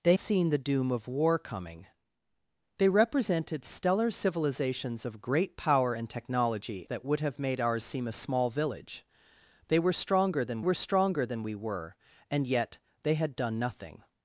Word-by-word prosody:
They 175 +2 +7
seen 185 -7 +2
the 145 - +3
doom 135 -1 0
of 120 -2 -2
war 160 +6 +3
coming. 90 - -10 0.9
They 195 0 +6
represented 190 - +2
stellar 205 +6 +1
civilizations 135 - -2
of 110 -3 -8
great 145 +10 0
power 130 -6 +3
and 115 0 -6
technology, 115 -5 -2
that - - -6
would 150 +2 0
have 150 -4 -2
made 130 -2 -2
ours 115 -1 +1
seem 120 +1 -5
a - - -4
small 125 +1 -1
village; 150 -1 -4 0.6
they 160 - +5
were 180 +2 +4
stronger 190 -5 +2
than 120 -2 -5
were 185 - +2
stronger 190 -5 +2
than 115 -3 -5
we 110 0 -4
were, 100 -6 -6 0.3
and 145 -2 0
yet 125 -2 0 0.2
they 155 0 +3
had 155 -4 -2
done 115 -3 -2
nothing. 120 0 -6
130 Hz, 170 wpm, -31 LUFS, 120-165 Hz, 0.9 s, They